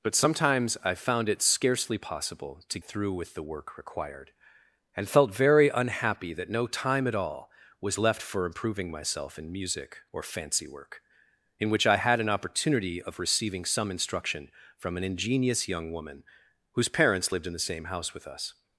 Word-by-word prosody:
But 110 - 0
sometimes 140 -6 +4
I - - +1
found 115 -3 0
it - - 0
scarcely 125 -3 +4
possible - - -7
to - - -3
through 100 -2 -4
with 85 -2 -8
the - - -8
work 75 -1 -11
required, - - -10 0.6
and 100 +1 -4
felt 140 +5 +6
very 145 +2 +8
unhappy 115 -7 -1
that 90 +4 -8
no 115 +3 -1
time 130 +2 0
at 120 - -1
all 95 - -5 0.3
was 100 0 -2
left 110 +1 +2
for 95 -5 -3
improving 95 0 -5
myself 75 0 -5
in 80 +2 -12
music 95 -1 -5
or - - -7
fancy - - -2
work, - - -16 0.6
in 105 0 -1
which 110 - +4
I 100 - +8
had 120 +3 +4
an 110 -1 0
opportunity 100 - 0
of - - -11
receiving 95 -5 +1
some 105 +3 +1
instruction 75 -5 -3 0.3
from 90 -1 -6
an 90 - -4
ingenious 115 +6 +1
young 85 -3 -5
woman 75 -4 -11 0.5
whose - - +2
parents 95 0 +3
lived 90 -1 -3
in 85 - -7
the 85 - -9
same 80 0 -3
house 85 -3 -5
with - - -14
us. - - -8
100 Hz, 180 wpm, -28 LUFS, 90-120 Hz, 0.6 s, very